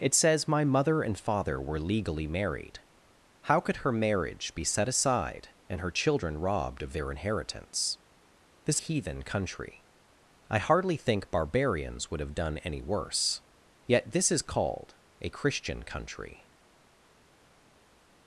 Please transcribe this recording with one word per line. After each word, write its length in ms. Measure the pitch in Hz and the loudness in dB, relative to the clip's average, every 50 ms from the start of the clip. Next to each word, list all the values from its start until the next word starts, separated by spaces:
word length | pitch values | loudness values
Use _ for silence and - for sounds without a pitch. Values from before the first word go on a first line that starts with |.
It 140 | 185 - - | 2 4 4
says 340 | - - 160 160 147 - | 6 6 6 6 4 4
my 160 | - 151 151 151 | 2 2 4 4
mother 380 | 143 131 135 139 160 156 156 | 6 6 4 4 4 4 2
and 160 | 120 113 101 | 2 0 -2
father 420 | - - - 107 101 87 - 69 65 | -2 0 0 2 2 2 0 -2 -2
were 260 | 67 69 78 78 78 | -2 -2 -2 -2 0
legally 400 | 87 107 110 95 87 78 78 80 | 2 0 2 0 0 -2 -2 -2
married. 540 | 76 80 92 104 90 71 53 - - - - - _ - - _ - - _ _ _ _ _ | -2 -2 0 0 0 -2 -4 -8 -12 -16 -18 -20 _ -20 -20 _ -20 -20 _ _ _ _ _
How 180 | - - 147 175 | 0 2 2 2
could 240 | - - 185 - - | 2 0 -4 0 0
her 80 | 143 | 0
marriage 600 | 117 113 110 110 107 95 80 58 52 - - - - | 2 2 2 4 4 2 0 -2 -6 -8 -10 -8 -6
be 100 | - 78 | -4 -2
set 240 | - - - 104 | -2 0 0 0
aside 640 | 123 127 - - 135 127 113 78 64 - - - - - - - | 2 2 2 2 2 2 2 0 -2 -6 -10 -14 -18 -20 -20 -10
and 140 | - 92 82 | -8 -6 -4
her 100 | 92 87 | -4 -2
children 460 | - - - 151 147 - - 82 76 | -2 2 2 2 2 2 0 -2 -2
robbed 440 | 76 85 92 104 95 67 64 65 65 | 0 0 0 0 0 -2 -2 -4 -8
of 120 | 76 67 71 | -10 -6 -4
their 180 | 80 71 67 | -4 -4 -4
inheritance? 880 | 69 73 92 104 110 87 - - - - - - - - - - - - - _ - - - - - _ _ _ - - _ | -6 -4 -2 -2 -2 -2 -2 -6 -10 -12 -14 -6 -4 -2 -2 -2 -4 -6 -10 _ -20 -20 -20 -20 -20 _ _ _ -20 -6 _
This 160 | - 151 | 0 0
heathen 480 | - - - 160 143 95 82 69 67 67 | 0 0 -2 -4 -2 -2 -4 -8 -8 -8
country. 600 | - - 101 95 90 - - 58 - - - - - _ _ _ _ _ _ - _ _ - - - | -4 -2 -2 -2 -2 -6 -10 -12 -12 -14 -20 -20 -20 _ _ _ _ _ _ -20 _ _ -20 -6 -2
I 80 | 107 | 0
hardly 380 | 107 - - 156 180 185 190 165 | 0 4 4 4 4 4 0 -2
think 360 | - - 123 110 98 - - | 0 2 2 2 2 0 0
barbarians 800 | - 87 80 76 - 127 143 131 95 78 67 62 60 60 - - | 0 0 0 2 2 2 2 2 0 0 -2 -6 -6 -8 -8 -6
would 120 | 85 76 | -4 -4
have 200 | 73 69 71 - | -4 -4 -4 -2
done 180 | 85 78 76 - | -2 -2 -2 -4
any 220 | - 87 76 69 | -4 -6 -6 -6
worse; 600 | 65 - - 92 - 82 - - - - - - - - - - _ - _ _ - | -4 -2 -2 -2 -2 -2 -2 -2 0 0 -2 -4 -10 -20 -20 -20 _ -20 _ _ 2
yet 240 | - 120 117 - - | 2 2 2 2 0
this 220 | 113 175 185 - | 0 2 2 4
is 100 | 180 139 | 2 2
called 540 | - - - 113 92 67 - - - - - - - - - - | 0 0 0 0 0 0 -2 -4 -10 -16 -20 -20 -20 -20 -16 -8
a 80 | - | -8
Christian 560 | 87 - - - 143 135 - - - 73 58 58 | -8 -6 0 0 0 0 0 -6 -6 -8 -6 -8
country." 600 | - - - 57 - - - 50 - - - - - - _ _ - - - - _ _ _ _ _ _ - - _ - _ - - - - - - _ - - _ - _ _ _ _ _ _ | -8 -8 -8 -8 -8 -10 -12 -12 -12 -14 -20 -20 -20 -20 _ _ -20 -20 -20 -20 _ _ _ _ _ _ -20 -20 _ -20 _ -20 -20 -20 -20 -20 -20 _ -20 -20 _ -20 _ _ _ _ _ _